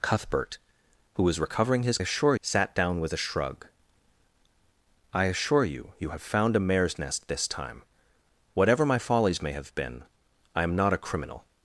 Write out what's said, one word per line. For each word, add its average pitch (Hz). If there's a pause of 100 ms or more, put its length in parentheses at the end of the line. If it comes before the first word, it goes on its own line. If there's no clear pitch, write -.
Cuthbert, - (580)
who 98
was 85
recovering 123
his 123
assure, 143
sat -
down 87
with 78
a 76
shrug. - (1500)
"I 92
assure 135
you, 69
you 78
have 80
found 107
a 104
mare's 92
nest -
this -
time. 60 (720)
Whatever 117
my 131
follies 113
may 76
have 71
been, 62 (500)
I 82
am 85
not 98
a -
criminal." - (180)